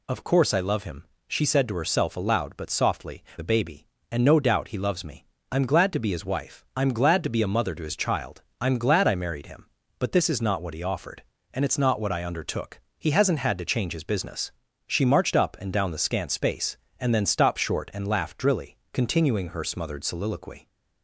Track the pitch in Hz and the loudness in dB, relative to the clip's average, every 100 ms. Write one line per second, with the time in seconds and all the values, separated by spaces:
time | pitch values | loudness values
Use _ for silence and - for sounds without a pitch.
0 | - 127 - 180 151 98 92 104 98 71 | -4 -6 4 4 6 2 2 -2 -2 -12
1 | - _ _ - 120 143 120 90 78 - | -16 _ _ -2 2 2 2 -2 0 0
2 | 87 90 98 107 71 - 85 - 120 - | 0 0 0 0 -2 -8 -6 0 2 0
3 | 80 69 - - 82 113 82 73 _ _ | -8 -12 -12 -10 0 2 0 -8 _ _
4 | _ 120 123 156 131 95 - 98 101 90 | _ 2 4 6 4 0 0 -2 -2 -2
5 | 80 65 _ _ _ 135 127 151 190 135 | -10 -14 _ _ _ -2 4 4 4 0
6 | 110 87 95 87 71 - _ - 139 113 | -2 -2 -2 -4 -4 -20 _ -2 0 4
7 | 139 185 143 113 101 110 98 80 78 - | 4 4 2 0 2 0 -2 -4 -6 -6
8 | - 92 64 - _ _ 127 127 117 170 | -2 -2 -4 -16 _ _ -2 0 2 2
9 | 170 92 87 76 82 82 - _ _ _ | 2 0 -4 -6 -10 -18 -20 _ _ _
10 | 127 180 - 123 113 90 85 80 90 95 | 0 2 2 0 0 0 -4 -6 -4 -4
11 | - - _ _ _ 127 139 - 135 120 | -8 -16 _ _ _ -2 -2 2 2 2
12 | 104 87 87 82 78 104 - - _ _ | -2 -2 -4 -6 -4 -6 -8 -14 _ _
13 | 156 151 202 156 127 92 90 120 92 80 | 0 4 4 2 0 -2 -2 -2 -2 -6
14 | - 104 - - - _ _ _ _ - | -2 -4 -2 -10 -12 _ _ _ _ 0
15 | 127 147 185 151 90 - 98 101 95 78 | 4 4 4 2 2 -2 -2 0 0 -2
16 | - 107 80 - 127 76 - - _ _ | -2 -2 -2 -2 -2 -2 -6 -8 _ _
17 | 123 113 98 - 135 - - 87 - 101 | 0 2 2 2 2 2 -2 -2 -2 -6
18 | 101 104 80 - 135 107 71 _ _ - | -2 -2 -2 -2 0 0 -4 _ _ -2
19 | 123 165 156 107 87 82 78 - 80 73 | 0 2 2 2 -2 -4 -6 -6 -6 -6
20 | - 85 107 90 - - _ _ _ _ | -6 -4 -4 -4 -8 -14 _ _ _ _